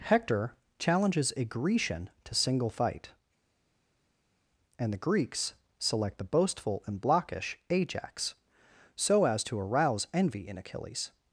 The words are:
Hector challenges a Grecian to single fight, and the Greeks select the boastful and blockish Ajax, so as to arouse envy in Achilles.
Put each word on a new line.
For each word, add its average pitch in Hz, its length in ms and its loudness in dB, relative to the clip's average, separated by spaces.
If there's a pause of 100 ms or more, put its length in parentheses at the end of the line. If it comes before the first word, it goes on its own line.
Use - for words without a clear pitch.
Hector 120 540 2 (240)
challenges 175 580 2
a 131 80 0
Grecian 117 640 -2 (140)
to - 100 -12
single 123 380 2
fight, - 380 -2 (1700)
and 110 140 0
the 98 40 -4
Greeks - 560 -2 (240)
select 107 400 0
the - 60 -8
boastful 147 640 0
and 101 140 -6
blockish 139 580 0 (100)
Ajax, - 680 -2 (600)
so 202 300 4
as 110 180 2
to 110 160 -4
arouse 110 540 0
envy 131 340 0
in 95 100 -10
Achilles. - 540 -10 (220)